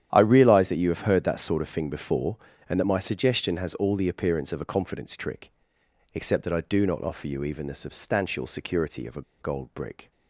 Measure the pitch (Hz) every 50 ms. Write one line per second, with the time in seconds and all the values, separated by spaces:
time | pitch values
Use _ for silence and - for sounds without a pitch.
0 | _ _ - 101 107 107 123 131 131 120 107 95 95 - 90 80 90 87 85 -
1 | - 107 98 90 - 90 76 - - - 85 78 76 - - 82 78 73 71 73
2 | - - 71 64 64 82 113 _ - - _ _ _ _ 87 92 92 101 98 92
3 | - - 110 - - 131 120 - - 98 85 87 92 85 - - 101 98 101 98
4 | 98 87 85 - 98 90 85 78 69 - - 71 73 - - 98 90 - - -
5 | 58 - - - - - - - - - _ _ _ _ _ _ _ _ _ _
6 | _ _ _ 80 - - 104 - - 87 85 82 80 _ 101 101 101 95 82 -
7 | - 82 78 - - 73 69 67 71 76 76 73 73 71 69 - - - - -
8 | - - 117 101 95 87 - - 64 - - - - - 90 85 80 73 - 69
9 | 58 58 - 71 67 _ _ _ - 78 71 69 65 60 _ 76 67 55 - -
10 | - _ _ _ _